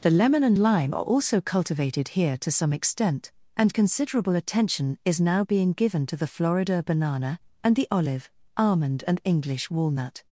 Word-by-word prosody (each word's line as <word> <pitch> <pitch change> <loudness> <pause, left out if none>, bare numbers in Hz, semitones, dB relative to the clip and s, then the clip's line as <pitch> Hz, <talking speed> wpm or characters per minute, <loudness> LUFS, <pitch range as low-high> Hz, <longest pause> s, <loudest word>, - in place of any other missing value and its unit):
The 170 - +4
lemon 250 - +4
and 225 -6 +4
lime 200 -9 +2
are - - -3
also 235 -4 +2
cultivated 150 -7 -2
here 165 -8 -1
to 160 - -4
some 150 0 +3
extent, 155 - -1 0.3
and 215 -3 +3
considerable 220 -2 +1
attention 175 -8 -1
is 175 -2 +1
now 175 +3 +2
being 195 -3 +1
given 175 -6 0
to 165 - -6
the 160 - -2
Florida 175 +4 -1
banana, 155 -2 -2 0.2
and 225 0 +4
the 270 - 0
olive, 145 -9 -2 0.3
almond, 160 -12 +1
and 180 0 0
English 145 -8 -2
walnut. 150 -6 -3
175 Hz, 165 wpm, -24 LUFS, 145-205 Hz, 0.3 s, The